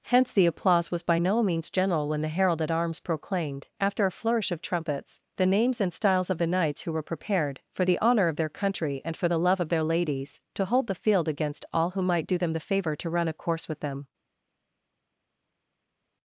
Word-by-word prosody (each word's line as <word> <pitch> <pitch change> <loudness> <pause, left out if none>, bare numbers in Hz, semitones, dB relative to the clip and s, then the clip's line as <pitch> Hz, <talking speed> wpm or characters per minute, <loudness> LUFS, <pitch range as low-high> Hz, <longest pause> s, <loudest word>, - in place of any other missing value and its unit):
Hence 250 0 +4
the 190 -4 +6
applause 170 0 +2
was 175 -1 -2
by 170 -1 +2
no 195 +7 +2
means 170 -5 0
general 180 -6 +1
when 150 0 -1
the 155 0 -3
herald 180 -3 +2
at 160 +1 -1
arms 165 0 0
proclaimed, 155 -4 -4
after 200 0 +2
a 190 - 0
flourish 225 -2 0
of 175 - -4
trumpets, 160 -5 -4 0.2
the 185 - +3
names 225 +5 +2
and 180 -3 +1
styles 185 -1 +2
of 185 - 0
the 170 -1 +1
knights 165 -5 0
who 165 - -4
were 160 0 -2
prepared, 155 -3 -2
for 185 - 0
the 180 -1 +3
honor 225 -6 +4
of 160 - -1
their 155 -1 -1
country 160 -8 -2
and 165 -1 -4
for 175 - 0
the 170 -1 +1
love 180 +2 +3
of 170 - -2
their 160 -2 +2
ladies, 155 -4 -1
to 195 - 0
hold 245 +4 +1
the 195 - -2
field 190 -4 +2
against 150 -1 -3
all 165 +2 +1
who 190 0 -2
might 175 -3 +1
do 180 - +1
them 170 -2 -1
the 160 - -2
favor 170 -3 -1
to 165 - -5
run 170 0 0
a 160 - -2
course 165 +1 -3
with 155 - -6
them. 140 -1 -6
170 Hz, 220 wpm, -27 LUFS, 160-190 Hz, 0.2 s, the